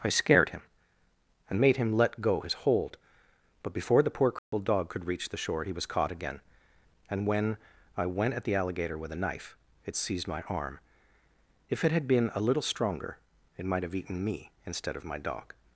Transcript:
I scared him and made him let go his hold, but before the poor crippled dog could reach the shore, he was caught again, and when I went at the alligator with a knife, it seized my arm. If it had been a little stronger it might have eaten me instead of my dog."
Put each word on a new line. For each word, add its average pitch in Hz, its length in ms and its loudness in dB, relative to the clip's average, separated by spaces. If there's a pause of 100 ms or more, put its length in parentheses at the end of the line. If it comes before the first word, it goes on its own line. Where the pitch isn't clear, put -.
I 110 60 2
scared 90 400 6
him - 120 -10 (880)
and 98 120 2
made 135 160 6
him 110 180 2
let 113 260 2
go 104 180 2
his - 140 -6
hold, 101 440 0 (640)
but 95 120 -8
before 120 280 4
the 147 100 2
poor 127 200 2
crippled - 340 -6
dog 98 240 2
could 87 160 -8
reach 87 240 -4
the - 80 -8
shore, 80 260 -4
he 92 100 -6
was 82 120 -6
caught 82 260 0
again, 78 280 -8 (720)
and 101 180 -2
when 104 300 0 (380)
I 90 120 0
went 98 260 0
at 117 120 -8
the 104 100 0
alligator 87 420 -2
with 78 140 -8
a 80 60 -6
knife, - 380 -4 (300)
it 92 100 -6
seized 90 320 -4
my 82 220 -4
arm. 73 300 -4 (920)
If - 140 0
it 160 80 4
had 156 160 0
been 120 260 4
a 104 80 0
little 131 220 2
stronger - 540 -2 (400)
it 92 80 -8
might 92 180 2
have 85 100 -6
eaten 92 320 -4
me - 260 -4 (140)
instead 80 300 -6
of 73 100 -10
my 76 140 -6
dog." 71 340 -8 (220)